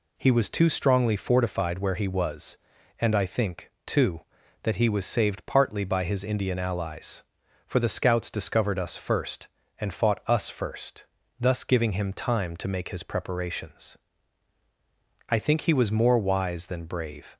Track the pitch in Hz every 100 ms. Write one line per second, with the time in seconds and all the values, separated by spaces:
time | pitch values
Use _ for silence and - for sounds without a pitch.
0 | _ _ 135 117 110 - 165 - 139 127
1 | 120 107 - 123 117 - 87 92 95 90
2 | 98 92 85 76 - - _ _ _ _
3 | 113 104 95 - 101 85 - _ - -
4 | 117 82 _ _ _ _ - 98 120 101
5 | - - 107 98 - 135 139 101 95 95
6 | 87 101 95 107 95 90 92 90 82 78
7 | - - _ _ _ _ _ 127 113 -
8 | 127 120 - 107 - 113 104 95 87 -
9 | - 104 - - - _ _ _ 101 -
10 | 110 101 - 117 - - 80 - - -
11 | - _ _ _ 120 127 - 123 113 95
12 | 98 - - 117 90 85 98 95 - 90
13 | - 92 - 90 90 - 78 - - -
14 | _ _ _ _ _ _ _ _ _ _
15 | _ _ - 113 - 156 - 139 110 107
16 | 120 123 98 95 92 87 - 85 82 87
17 | 80 73 -